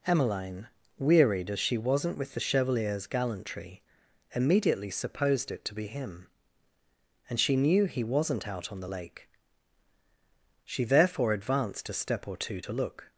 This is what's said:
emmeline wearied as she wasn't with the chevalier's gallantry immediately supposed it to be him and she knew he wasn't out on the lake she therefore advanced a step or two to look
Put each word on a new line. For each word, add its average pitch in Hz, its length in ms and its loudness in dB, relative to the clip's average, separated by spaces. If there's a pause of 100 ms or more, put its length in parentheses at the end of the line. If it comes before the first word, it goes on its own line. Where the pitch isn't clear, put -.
emmeline 104 600 0 (300)
wearied 131 520 6
as 101 100 -2
she - 180 0
wasn't 143 400 -2
with 139 160 -6
the - 60 -6
chevalier's 117 680 0
gallantry 98 760 -6 (500)
immediately 131 560 2
supposed - 640 -2
it 92 140 -8
to - 80 -8
be 107 140 -6
him 104 400 -10 (1000)
and 120 100 -2
she - 160 2
knew 160 300 4
he 131 180 -4
wasn't 131 440 -2
out 95 240 -6
on 98 80 -8
the 92 80 -6
lake 92 440 -8 (1400)
she - 200 -4
therefore 131 480 4
advanced 110 560 -2
a 101 40 -6
step - 360 -4
or 92 80 -6
two 95 240 -6
to 98 140 -8
look 117 480 -4